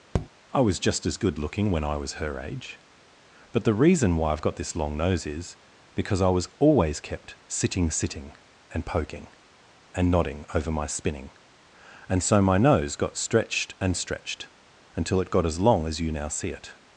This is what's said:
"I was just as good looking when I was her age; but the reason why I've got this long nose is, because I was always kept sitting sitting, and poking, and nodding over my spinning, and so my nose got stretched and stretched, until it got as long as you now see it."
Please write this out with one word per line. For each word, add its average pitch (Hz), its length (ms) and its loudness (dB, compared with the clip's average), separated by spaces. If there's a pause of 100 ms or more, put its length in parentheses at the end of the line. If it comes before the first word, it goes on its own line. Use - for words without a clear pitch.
(520)
"I 147 100 2
was 101 180 2
just - 260 0
as 82 120 -2
good 85 200 0
looking 98 340 -2
when 78 120 2
I 73 140 -2
was 69 160 -6
her 71 260 -6
age; - 400 -12 (720)
but - 140 -2
the 110 80 4
reason 127 420 6
why 80 160 2
I've 76 80 0
got - 160 -2
this - 220 -8
long 76 180 -2
nose 85 300 0
is, 80 320 -10 (360)
because 92 280 -2
I 92 80 6
was 90 180 2 (100)
always 113 440 4
kept - 340 -12 (140)
sitting - 420 -2
sitting, 73 400 -6 (420)
and 80 120 -4
poking, - 420 -4 (640)
and 90 160 2
nodding 73 440 0
over 80 180 -2
my 76 140 -2
spinning, 73 460 -8 (760)
and 92 160 0
so 104 180 4
my 95 160 6
nose 98 380 4
got - 220 -4
stretched - 640 -2
and 92 160 0
stretched, - 500 -10 (480)
until 90 240 0
it 90 120 -4
got 90 140 2
as 80 140 -2
long 95 260 4
as 80 140 -4
you 80 140 -2
now 76 160 -6
see - 220 -8
it." - 240 -14 (200)